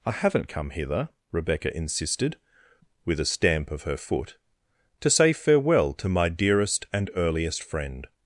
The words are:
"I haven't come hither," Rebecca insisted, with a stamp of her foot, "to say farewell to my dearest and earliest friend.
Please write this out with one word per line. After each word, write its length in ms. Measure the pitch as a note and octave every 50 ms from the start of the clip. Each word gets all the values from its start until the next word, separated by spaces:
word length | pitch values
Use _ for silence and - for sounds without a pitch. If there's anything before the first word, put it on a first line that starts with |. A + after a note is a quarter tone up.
| _
"I 60 | A#2+
haven't 360 | A2+ - - G3 - A2+ -
come 240 | - - D#2 D2 D2
hither," 380 | - E2 D2 C2+ D2 G2+ D3 - _ _ _ _
Rebecca 440 | - E2+ D#2+ - D#2+ D#2+ - D2 -
insisted, 640 | E2 D#2+ D2 - - D#2 D2+ - - B2 D3+ - _ _ _ _ _ _ _ _ _ _ _ _ _ _
with 140 | - E2 D2
a 60 | D2
stamp 460 | - - - - F2+ D#2+ D#2 D#2 -
of 120 | D#2 D2 -
her 140 | - C#2+
foot, 400 | C#2 - - - C#2 - - - _ _ _ _ _ _ _ _ _ _ _ _ _
"to 100 | - D3
say 240 | - - D#3+ D#3+ D#3
farewell 600 | - - D3+ D3+ C#3+ C#3 D#3 E3+ B2 D#2 C#2 C#2
to 160 | - - F#2+
my 200 | F#2 F2 E2+ E2+
dearest 560 | E2+ E2 G2+ G2 G2+ G2+ G#2 - - - - _
and 200 | - G2+ G2+ - -
earliest 460 | F#2 F2 E2 D#2+ D#2+ E2 D#2+ - - -
friend. 440 | - - D#2 C#2+ C#2 C2 C2 C2+ _ _ _ _